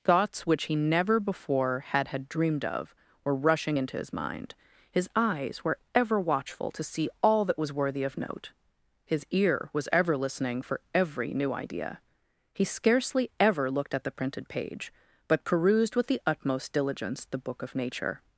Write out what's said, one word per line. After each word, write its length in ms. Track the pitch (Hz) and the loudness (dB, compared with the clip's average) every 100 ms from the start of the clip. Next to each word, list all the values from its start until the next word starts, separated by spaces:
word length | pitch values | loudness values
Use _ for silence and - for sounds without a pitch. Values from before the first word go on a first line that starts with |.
Thoughts 440 | - 175 202 - - | 6 4 4 -4 0
which 160 | 156 | 0
he 120 | - | 2
never 440 | 151 151 165 185 220 | 0 2 2 4 2
before 640 | 202 185 - 135 131 127 | 0 -6 -2 0 0 -2
had 260 | - 143 135 | -2 -2 0
had 200 | 135 135 | -6 -4
dreamed 380 | 160 165 151 | 0 0 0
of 300 | 104 62 - _ _ _ | -2 -4 -8 _ _ _
were 120 | 143 | -4
rushing 420 | 135 151 160 - | 2 2 2 0
into 220 | 147 131 - | -2 -2 -6
his 160 | - | -6
mind. 420 | - 78 - - - _ _ _ | -6 -6 -6 -10 -16 _ _ _
His 200 | 180 180 | -4 0
eyes 500 | 220 226 156 139 - | 0 0 0 -4 -4
were 140 | 160 151 _ | -4 -4 _
ever 280 | - 233 214 | 0 2 0
watchful 500 | 165 135 - - - | 2 0 -2 -8 -6
to 140 | - | -6
see 240 | 156 - 156 _ | -6 -4 -4 _
all 220 | 214 220 | 2 4
that 120 | 190 - | 2 -2
was 160 | 151 | -2
worthy 300 | 143 139 139 | 0 -2 -2
of 140 | 135 - | -4 -4
note. 340 | - - - _ _ _ _ _ | -8 -8 -12 _ _ _ _ _
His 200 | _ 156 - | _ -4 0
ear 400 | 190 196 139 - | 2 2 2 -2
was 160 | 151 139 | -4 0
ever 240 | 170 175 | 0 2
listening 460 | 139 135 - 127 123 | 0 -2 -2 -4 -4
for 200 | - 135 _ | -4 -6 _
every 380 | 185 175 139 117 | 0 0 -2 -4
new 180 | 139 139 | -2 -2
idea. 480 | 120 - 87 76 - _ _ _ _ _ | -2 -6 -6 -8 -10 _ _ _ _ _
He 100 | - | -4
scarcely 680 | 196 - 220 247 - 262 247 _ | -2 2 2 2 2 -2 -2 _
ever 300 | 208 160 131 | 4 4 0
looked 240 | 135 143 | -2 -2
at 120 | 131 | -4
the 60 | 139 | -4
printed 360 | - 135 - - | -4 -4 -4 -6
page, 460 | 131 - - - _ _ _ _ | -6 -6 -10 -14 _ _ _ _
but 180 | 160 | 0
perused 500 | - 170 180 220 226 | 2 4 6 4 4
with 120 | 240 240 | 0 0
the 140 | 262 | 0
utmost 460 | - 156 139 131 - | 0 -2 -2 -2 -2
diligence 540 | 147 139 - 101 139 | 0 0 -2 -6 -6
the 120 | - 135 | -8 -8
book 240 | 131 127 | -8 -8
of 140 | 127 | -6
nature. 460 | 131 123 - - - _ | -4 -6 -4 -4 -6 _